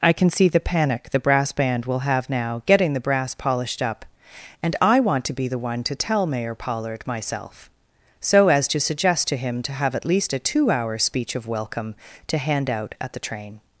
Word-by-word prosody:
I 170 0 +7
can 180 +2 +4
see 185 +2 +5
the 170 -1 +3
panic 155 -8 -1
the 135 - +2
brass 140 +1 +3
band 125 -4 -1
will 130 0 -2
have 130 -1 -1
now 115 -3 -3
getting 190 -6 +5
the 135 - -1
brass 130 0 -1
polished 125 -3 -2
up, - - -3 0.6
and 170 +1 -1
I 235 +4 +7
want 140 - +1
to 150 - -2
be 130 -1 -3
the 125 0 -4
one 120 0 -4
to 140 - -2
tell 210 +6 0
Mayor 120 -7 -4
Pollard 115 -1 -6
myself, 115 -4 -7 0.5
so 200 -2 +6
as 140 -1 +4
to 150 - +1
suggest 155 +3 +2
to 145 - -1
him 125 -1 -4
to 140 - -4
have 135 -1 -2
at - - -5
least 185 -1 +1
a 135 - -1
two 295 - +2
hour 115 - -1
speech 120 +3 0
of 120 -3 -6
welcome 110 -1 -6 0.3
to 160 - -1
hand 140 -2 -1
out 110 -3 -4
at 130 - -8
the - - -8
train. 105 -1 -9
130 Hz, 215 wpm, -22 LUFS, 120-155 Hz, 0.6 s, I